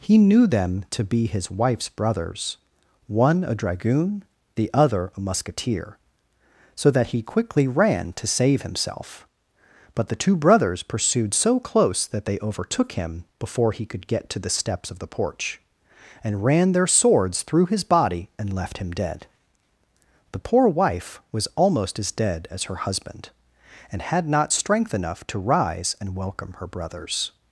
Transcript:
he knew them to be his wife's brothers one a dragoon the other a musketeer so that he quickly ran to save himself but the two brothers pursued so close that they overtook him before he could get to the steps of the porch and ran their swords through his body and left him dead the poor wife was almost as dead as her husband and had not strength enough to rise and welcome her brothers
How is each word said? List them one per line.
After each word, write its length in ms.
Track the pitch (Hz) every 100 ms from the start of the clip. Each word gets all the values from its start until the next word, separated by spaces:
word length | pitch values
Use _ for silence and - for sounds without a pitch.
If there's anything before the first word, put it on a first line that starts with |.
he 160 | - 214
knew 300 | 196 226 233
them 360 | 113 90 92 -
to 140 | -
be 240 | 101 117 113
his 240 | 101 -
wife's 360 | 95 123 117 -
brothers 680 | - 107 95 85 101 - - _ _ _ _
one 380 | - 104 131 175
a 100 | 180
dragoon 720 | 110 95 90 107 135 180 202 - _ _
the 160 | - 107
other 380 | 127 151 101 92
a 60 | -
musketeer 800 | 98 92 - - - 98 85 - _ _ _ _ _ _ _
so 160 | - 147
that 200 | 131 117
he 120 | 120
quickly 460 | 107 226 233 151 135
ran 440 | 127 208 98 85
to 120 | -
save 380 | - - 131 135
himself 680 | 92 92 - - - - - _ _ _ _ _ _
but 140 | - 107
the 80 | 110
two 220 | - 185
brothers 440 | 156 220 107 90
pursued 520 | - 117 - 127 107
so 260 | - 233 254
close 460 | - 220 139 87 -
that 180 | 104
they 140 | - 101
overtook 520 | 107 104 87 - -
him 340 | - 82 82 - _
before 320 | 113 - 113
he 120 | -
could 240 | 107 95 -
get 220 | 117 -
to 100 | 107
the 80 | 104
steps 420 | - - 92 -
of 100 | 90
the 80 | -
porch 520 | - 92 - - - _ _ _ _ - -
and 220 | 110 101 113
ran 260 | 156 185
their 160 | 180 180
swords 540 | - 240 156 95 87
through 240 | - 160 180
his 180 | 220
body 460 | - 170 117 87 90 -
and 160 | 104
left 240 | 95 95 -
him 140 | 92
dead 340 | 87 90 - - _ _ _ _ _ _ _ _ _ _
the 80 | -
poor 260 | - 240 247
wife 520 | 156 185 87 - - _
was 160 | 113 - -
almost 440 | 190 143 95 -
as 100 | 107
dead 380 | - 110 82 -
as 140 | 98
her 220 | - 92 -
husband 420 | 95 - - - _ _ _ _ - -
and 80 | 104
had 260 | - 175 160
not 280 | 151 -
strength 420 | - - 214 226
enough 320 | 101 85 87 -
to 140 | 104
rise 560 | 95 165 98 85 90 -
and 140 | 101
welcome 400 | 92 95 - - -
her 80 | 90
brothers 640 | 90 80 85 78 - - _ _